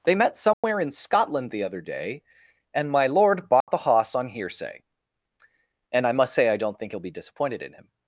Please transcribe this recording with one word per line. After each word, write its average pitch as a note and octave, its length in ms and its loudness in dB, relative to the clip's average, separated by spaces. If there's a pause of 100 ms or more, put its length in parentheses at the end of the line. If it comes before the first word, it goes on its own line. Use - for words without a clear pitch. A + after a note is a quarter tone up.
They F3+ 100 4
met A3+ 220 0
somewhere G#3+ 420 0
in D3+ 120 -2
Scotland C#3 600 -2
the G#2 120 -4
other F#2 180 -6
day D#2 420 -8 (500)
and D3 160 -4
my C#3 180 2
lord F#3 420 2
bought B2+ 220 4
the F3 60 0
hoss A2+ 380 2
on B2+ 120 -2
hearsay; F2+ 540 -8 (1080)
and B2 160 2
I A#2 40 2
must B2+ 220 2
say B2 160 4
I G#2+ 80 2
don't G#2 220 -4
think G#2+ 140 -10
he'll G#2 80 -8
be F2 120 -10
disappointed A2+ 500 -8
in - 120 -14
him." - 160 -20 (200)